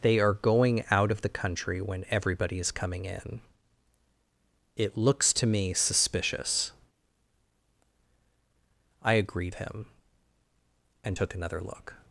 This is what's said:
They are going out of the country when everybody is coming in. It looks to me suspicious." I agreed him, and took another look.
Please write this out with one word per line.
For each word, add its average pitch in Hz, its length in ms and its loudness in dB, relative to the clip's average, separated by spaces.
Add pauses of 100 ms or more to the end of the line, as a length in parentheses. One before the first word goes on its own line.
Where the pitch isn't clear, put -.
They 113 180 4
are 104 140 6
going 117 580 4
out 101 200 4
of 107 100 -2
the 101 80 -2
country 92 520 -4
when 95 280 -6
everybody 101 500 0
is 90 120 -4
coming 90 340 -6
in. 92 360 -10 (1300)
It 104 220 -2
looks 113 360 4
to - 120 2
me 101 280 2
suspicious." - 960 -2 (2250)
I 110 100 4
agreed 90 420 0
him, - 320 -10 (1160)
and 95 140 -4
took 92 200 -4
another 85 260 -6
look. - 360 -14 (140)